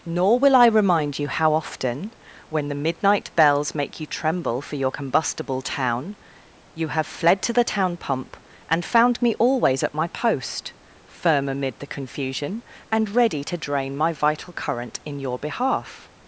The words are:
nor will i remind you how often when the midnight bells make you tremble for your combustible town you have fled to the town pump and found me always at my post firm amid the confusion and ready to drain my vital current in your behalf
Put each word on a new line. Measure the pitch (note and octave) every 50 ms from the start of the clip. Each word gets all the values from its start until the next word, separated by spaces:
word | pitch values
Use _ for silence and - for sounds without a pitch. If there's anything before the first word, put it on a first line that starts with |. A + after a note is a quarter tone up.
| _
nor | E3+ E3 F3 F3+ G3 A#3 B3
will | C4 C#4 C4+
i | B3+ B3
remind | A#3 G#3+ A3 G3+ G3 F3 D#3+ D3 D3 C#3+ -
you | C#3+
how | C#3 - - D#3+ D#3+ D3+
often | D#3+ - - - - - B2 A#2+ C#3 F3+ A3+ - - - - - - - -
when | D#3 D#3 D3 C#3+
the | C#3+ C#3+ C#3+
midnight | E3 E3+ - - G3 G#3 - - - -
bells | - D#3 D3 C#3+ C#3+ D3 - -
make | D3+ C#3 - - -
you | D#3
tremble | - - - - D#3 E3+ F#3 D#3+ B2+ A#2 C3
for | C#3+ - -
your | C#3 C3+ C3
combustible | - - C#3+ C3+ B2 D#3+ D#3 - - - C#3+ - C3 C3
town | C3 - - - C3 B2 A#2 A#2+ C#3+ F#3+ G#3+ - - - - - - - - - - -
you | - D#3+ D#3+ D3
have | B2 D#3+ D3+
fled | - - - E3+ E3 G3 G3
to | - -
the | A3 B3 A#3
town | - - G3+ F#3+ F3+ F3
pump | E3+ - - C3+ C3 - - - - - - - - - -
and | D#3+ E3+ E3
found | - - A#3 A#3 B3 A#3+ -
me | A#3+ A#3+ - -
always | A#3 B3 C4+ B3 F3 C#3 C3 C3+
at | D3+ - -
my | D3+ E3
post | F3 - - - A#3 F3 C3 - - - - - - - - - - - - -
firm | - - - - F3 D#3 C#3+ C#3 C#3
amid | C3+ C#3 C#3 C3+ B2 -
the | D3+
confusion | - - C#3+ C3+ B2+ - - C3+ C3 C3 - D3 D3 G3 A#3 - - - - - -
and | - A3 A3 G3 G3+
ready | A#3+ A#3+ A3+ F3 C#3+
to | C#3+ - F3+
drain | E3 - - C#3+ C#3 C3+ C#3 C#3
my | C#3+ D3+ -
vital | C#3 - - D3+ D3+ - - -
current | F3 - - - C3 A#2+ A#2+ - - - -
in | D3+ C#3+ C#3+
your | C3+ C3 B2 B2+
behalf | - D3+ - - B3+ C4+ G3+ A#2+ B2+ - - - - - - - -